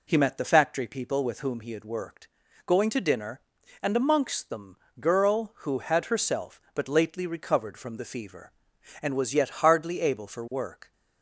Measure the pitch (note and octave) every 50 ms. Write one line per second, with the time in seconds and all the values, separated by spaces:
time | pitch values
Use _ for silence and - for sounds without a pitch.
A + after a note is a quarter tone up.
0 | _ - D#3+ D3+ D3 B2+ - - B2+ - - D#3 C#3+ - - - B2 - - C3+
1 | B2 - C3+ C#3 C3+ B2 G#2 - - C3+ B2 A#2 A2 A#2 A2+ G#2 G2 G#2 A2+ A2
2 | F#2+ F2 _ - - _ _ _ _ _ _ _ _ - F3 F#3 G#3+ A3 - C4+
3 | F#3+ D#3 C3 A2 G#2+ G#2+ B2 - _ _ _ _ _ - - - - G3+ G#3 A#3+
4 | B3+ D4 D4+ D4+ C4 - - - - _ - G#2+ G2+ G2 F#2 _ _ _ _ B2
5 | A#2+ D#3 F3+ G3 G3 G3+ G#3 A3+ A3+ G3+ _ _ - D#3 C3+ B2 - - D#3+ -
6 | - - A#3 G#3+ - - C#3 A2 F2+ - - _ _ _ _ - C3+ B2+ C#3+ D#3+
7 | E3 D#3+ - F3+ F3+ E3+ E3 E3 - - D#3+ C3 G#2+ G#2 F2 - - B2 A2+ G#2+
8 | A#2+ - - B2 G#2+ F#2+ - E2+ - - _ _ _ _ _ _ _ - - -
9 | - D3 C3+ C3+ C3 A#2 B2+ D3 C3+ - - - - D#3+ E3 E3 D#3 E3 F3 F3
10 | E3+ D3+ B2+ G#2+ G#2 G2 - A#2+ A#2 A#2+ B2+ C3+ A#2 F2+ E2 _ - _ _ _
11 | _ _ _ _